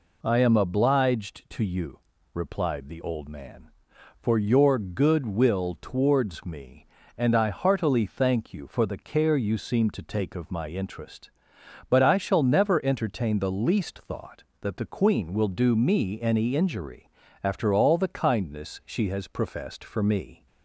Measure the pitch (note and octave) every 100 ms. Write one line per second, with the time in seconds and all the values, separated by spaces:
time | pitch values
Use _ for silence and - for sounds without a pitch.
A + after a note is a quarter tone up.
0 | _ _ - A#2 B2 A2 F#2+ G2 B2 C#3
1 | C3 B2 G2+ - _ - G2+ F2+ D#2 -
2 | _ _ _ F2 E2 - F2+ D2 C#2 E2
3 | E2+ D#2+ D2 D2 C#2 D2+ C#2 _ _ -
4 | - _ - A2+ G#2 B2+ C#3+ C3 F#2+ F2
5 | D3 D#3 B2 G2 B2+ G2 F2+ F2 - C3
6 | C#3 C#3 A2+ E2+ F2 D#2 C2 C#2 _ _
7 | - - A#2+ A2+ A2 G2 F#3 G3 D#3 B2
8 | G2+ - C3 B2 - D#2+ C#2 - G#2 G2
9 | - D3+ D#3 D3 G#2+ A2 - A#2+ A2 -
10 | - G#2+ F#2+ F2+ D#2+ F2 D#2 F2+ G2 -
11 | - - - _ _ _ - - - B2+
12 | C3 F#3+ - F#3 C3 D3+ G#3 E3+ C3+ C3+
13 | A2 - A#2 G#2+ F#2+ F#2+ B2 G#3 - -
14 | _ - - - _ _ G2+ - G#2+ -
15 | G#3 D#3 E2 G2+ G#2+ F#2 B2 A2+ C3+ G3+
16 | F#2+ A2 A#2 A2+ A#2 C#3 F#3 A2+ C#2+ B1
17 | _ _ _ _ A#2+ - A2 G2+ B2+ E3+
18 | F#3 - D3+ A#2 E2+ D2 D2+ - - -
19 | G2+ G2 F#2 - A#2 D#2+ C2+ - - A2+
20 | G#2 G2+ C#2+ - _ _